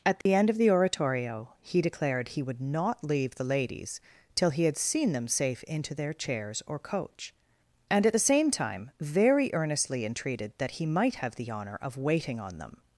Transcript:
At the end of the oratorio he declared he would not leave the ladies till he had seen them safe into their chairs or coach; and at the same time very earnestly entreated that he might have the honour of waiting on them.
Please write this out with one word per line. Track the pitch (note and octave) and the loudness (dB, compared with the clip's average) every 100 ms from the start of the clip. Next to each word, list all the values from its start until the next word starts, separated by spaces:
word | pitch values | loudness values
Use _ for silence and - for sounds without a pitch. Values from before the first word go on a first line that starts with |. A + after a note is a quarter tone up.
At | G3 F#3+ | 2 2
the | G3 | 2
end | F#3+ G#3+ | 4 4
of | A3 | 4
the | A3+ | 4
oratorio | F3+ F#3 - C#3 C3 A#2+ A2 A2+ _ | 6 4 2 0 0 -4 -8 -12 _
he | - F3+ | 0 0
declared | E3 - C#3+ B2+ A#2+ | 0 -2 -2 0 -4
he | - | -6
would | C3 B2 | -6 -4
not | C3+ D#3 F#3+ A#3+ | -4 -2 -2 -4
leave | D3+ D3 C3 | -2 -2 -2
the | - | -4
ladies | C3 C#3 B2 - - - _ _ _ | -2 0 -2 -6 -12 -14 _ _ _
till | - F3 | 0 2
he | C#3+ | 4
had | D#3+ D3 | 2 2
seen | - D#4 C#4 | -2 0 0
them | C3+ A#2 | 0 -2
safe | - C3+ A#2+ | 0 0 -2
into | - D3+ C#3+ | -6 -6 -6
their | D3 D3 | -6 -6
chairs | D#3 - A#2 G#2+ G#2+ | -6 -4 -4 -4 -10
or | - D3+ | -8 -10
coach; | - G3 - - - _ _ _ _ _ _ | -4 -6 -6 -12 -16 _ _ _ _ _ _
and | G3+ A3 | 4 4
at | |
the | A3 | 4
same | - C#4 D#4 | 4 6 4
time | - A#2+ G2 A#2 _ | 2 -2 -4 -12 _
very | D3 D#3+ A#3 C#4 C4+ | -2 4 6 6 2
earnestly | E3 D#3 D3 - B2+ | 0 0 -2 -2 -2
entreated | G#2+ A#2 C#3 A#2+ G#2+ - | -2 -4 -4 -4 -6 -4
that | C3 | -6
he | - D#3+ | -2 -2
might | D#3+ A#3+ - | 2 0 0
have | B2 | -8
the | - A#2 | -6 -8
honour | G#2+ G2+ G2+ | -8 -8 -8
of | C#3 C3 | -8 -4
waiting | C#3 D#3+ - A#2 | 0 0 0 -6
on | G2 E2 | -8 -10
them. | C#2 - _ | -14 -16 _